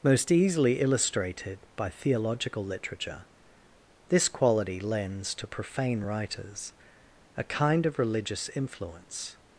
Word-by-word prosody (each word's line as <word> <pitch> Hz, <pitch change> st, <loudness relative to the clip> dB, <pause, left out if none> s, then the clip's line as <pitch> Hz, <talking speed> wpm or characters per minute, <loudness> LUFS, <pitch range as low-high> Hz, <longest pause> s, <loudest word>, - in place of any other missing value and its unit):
Most 135 Hz, +2 st, +5 dB
easily 170 Hz, -8 st, +5 dB
illustrated 95 Hz, -8 st, +1 dB, 0.2 s
by 110 Hz, -3 st, -3 dB
theological 110 Hz, -1 st, -1 dB
literature, 95 Hz, -1 st, -7 dB, 0.8 s
this 180 Hz, -1 st, +6 dB
quality 110 Hz, -7 st, +2 dB
lends 100 Hz, -2 st, -3 dB
to -, -, -8 dB
profane 125 Hz, -5 st, -3 dB
writers 105 Hz, 0 st, -6 dB, 0.6 s
a -, -, -3 dB
kind 150 Hz, +4 st, +3 dB
of 155 Hz, -2 st, 0 dB
religious 110 Hz, -3 st, -1 dB
influence. 90 Hz, -10 st, -7 dB
110 Hz, 105 wpm, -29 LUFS, 100-135 Hz, 0.8 s, this